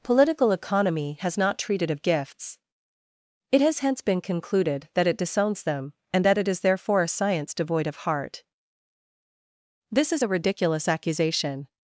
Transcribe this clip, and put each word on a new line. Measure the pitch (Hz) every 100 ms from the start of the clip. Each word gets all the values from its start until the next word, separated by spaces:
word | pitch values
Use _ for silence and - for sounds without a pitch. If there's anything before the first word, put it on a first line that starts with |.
Political | - 247 285 311 233
economy | 185 - 202 202 160 143 147
has | 180 202
not | 196 -
treated | - 196 165
of | 147
gifts. | - 160 135 - - - _ _ _ _ _ _ _ _ _
It | 277
has | 294 320
hence | 269 262
been | - 180
concluded | - 175 - 190 165 139 -
that | - 175
it | -
disowns | 175 - 208 202
them, | - 143 139 _ _
and | 185
that | 190 202
it | 196
is | 185
therefore | 190 190 - 202
a | 170
science | - 202 175 147
devoid | - 160 165
of | 156 -
heart. | - 147 - - _ _ _ _ _ _ _ _ _ _ _ _ _ _ _
This | 220 302
is | 311
a | 220
ridiculous | 185 190 - 170 156 -
accusation. | 160 - 156 160 - 147 139 143 _